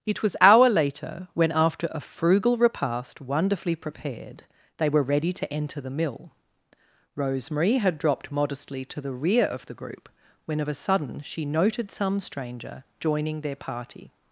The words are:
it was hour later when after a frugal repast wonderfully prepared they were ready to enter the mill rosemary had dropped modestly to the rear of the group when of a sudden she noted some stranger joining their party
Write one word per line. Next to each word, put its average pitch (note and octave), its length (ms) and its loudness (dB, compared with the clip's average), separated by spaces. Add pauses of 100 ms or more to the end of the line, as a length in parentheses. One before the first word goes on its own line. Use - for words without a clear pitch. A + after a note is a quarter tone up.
it G#3 180 -2
was G3+ 160 0
hour A3+ 300 10
later F3+ 640 -2
when E3 180 2
after D#3+ 400 2
a D3+ 100 -6
frugal G3 560 2
repast C3 640 0
wonderfully E3+ 540 0
prepared A2+ 680 -8 (340)
they D3+ 100 4
were D3 140 4
ready D3 300 2
to - 200 -6
enter D3+ 280 -4
the C3 100 -8
mill C#3 420 -6 (840)
rosemary D3 600 0
had F#3+ 200 2
dropped - 320 0
modestly C#3 540 -2
to - 160 -10
the C3+ 120 -6
rear F3+ 320 2
of - 220 -6
the - 80 -12
group - 340 -12 (380)
when D3+ 140 -2
of C#3+ 80 -2
a D3 60 -4
sudden C#3+ 460 -2
she - 240 -8
noted F#3 460 0
some G3 300 -2
stranger B2+ 640 -10 (160)
joining D#3 400 0
their C#3+ 160 -6
party - 560 -10 (200)